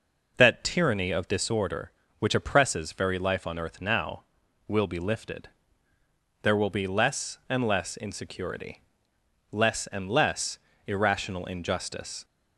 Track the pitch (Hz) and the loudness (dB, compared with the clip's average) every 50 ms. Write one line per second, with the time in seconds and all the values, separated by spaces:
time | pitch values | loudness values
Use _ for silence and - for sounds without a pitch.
0 | _ _ _ _ _ _ _ - 127 117 110 - - - - 180 175 143 107 98 | _ _ _ _ _ _ _ 8 8 8 8 4 -8 -4 0 2 2 2 2 0
1 | 92 92 85 95 92 _ 101 90 - - 117 110 98 82 - - - - _ _ | 0 0 0 -2 0 _ -2 -2 0 0 0 0 0 0 -2 -6 -8 -10 _ _
2 | _ _ _ _ 110 107 - 110 - - - 143 135 - - 85 80 - - - | _ _ _ _ 0 2 2 0 0 4 4 4 4 6 0 -6 -6 -8 -4 -2
3 | 98 95 92 92 92 95 95 90 - 87 82 85 82 80 - - 90 101 113 101 | 0 0 0 0 0 0 0 0 -2 -6 -6 -4 -6 -8 -8 -6 -2 0 0 0
4 | 80 85 - - _ _ _ _ _ _ _ _ _ - 101 107 104 90 92 85 | -2 -4 -10 -12 _ _ _ _ _ _ _ _ _ 0 0 0 0 0 -2 -4
5 | 85 101 110 - - - - - - - _ _ _ _ _ _ _ _ _ _ | -2 -2 -2 -4 -4 -10 -12 -12 -12 -20 _ _ _ _ _ _ _ _ _ _
6 | _ _ _ _ _ _ _ _ - 104 107 104 104 98 90 104 95 92 95 104 | _ _ _ _ _ _ _ _ 2 2 4 4 2 0 0 -2 -2 0 2 2
7 | 113 139 143 - - - - _ _ _ 131 127 123 110 101 92 85 - - - | 2 2 2 -2 -8 -10 -12 _ _ _ -2 0 2 2 0 0 0 -4 -10 -10
8 | 113 101 92 - 95 - - - 92 85 - - - - - _ _ _ _ _ | -10 -10 -8 -10 -12 -12 -10 -8 -8 -8 -8 -8 -10 -14 -14 _ _ _ _ _
9 | _ _ _ _ _ _ _ _ _ _ - 107 113 110 - - - - - 101 | _ _ _ _ _ _ _ _ _ _ 0 2 2 2 2 -2 -8 -6 -6 -6
10 | 95 92 110 147 147 95 80 - - - - _ _ _ _ _ _ - 104 95 | -4 0 2 2 2 2 0 -4 -6 -8 -8 _ _ _ _ _ _ -4 0 2
11 | 107 104 98 - - - 95 90 87 - 92 87 82 - 95 87 - - - - | 2 2 2 0 -2 -6 -6 -6 -6 -6 -8 -6 -2 -2 -2 -2 -4 -8 -10 -10
12 | - - - - - _ _ _ _ _ _ | -10 -10 -12 -14 -14 _ _ _ _ _ _